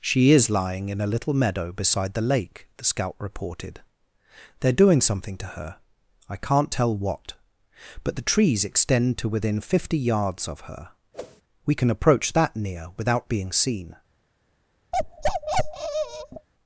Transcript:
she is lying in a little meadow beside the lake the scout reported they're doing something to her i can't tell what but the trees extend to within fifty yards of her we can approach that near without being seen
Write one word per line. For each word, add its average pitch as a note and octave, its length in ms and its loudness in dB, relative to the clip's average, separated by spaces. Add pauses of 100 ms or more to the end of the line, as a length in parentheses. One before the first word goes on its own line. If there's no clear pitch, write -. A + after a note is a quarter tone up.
she B2+ 280 4
is D3 180 6
lying F#2+ 400 -2
in G2+ 100 -4
a G#2 80 0
little A#2 260 -2
meadow G2 380 0
beside F#2+ 440 -2
the A2+ 60 0
lake A#2 460 -2 (100)
the - 60 -16
scout - 360 -2
reported - 640 -10 (760)
they're C3 120 2
doing F3+ 280 8
something F#2+ 380 -2
to G2 80 -8
her D#2+ 320 -12 (500)
i G2 100 -8
can't C#3+ 360 0
tell A#2+ 260 0
what G2 380 -6 (680)
but - 100 -2
the - 80 -6
trees B2+ 420 2
extend A#2+ 540 0
to A2+ 100 -2
within G#2+ 320 0
fifty - 380 0
yards G#2+ 480 0
of - 140 -10
her - 320 -14 (720)
we D3 100 2
can B2 140 2
approach A#2+ 440 4
that D#3+ 220 2
near F#2 400 -6
without A#2+ 320 -2
being F#2+ 240 -4
seen F#2 460 -4 (2750)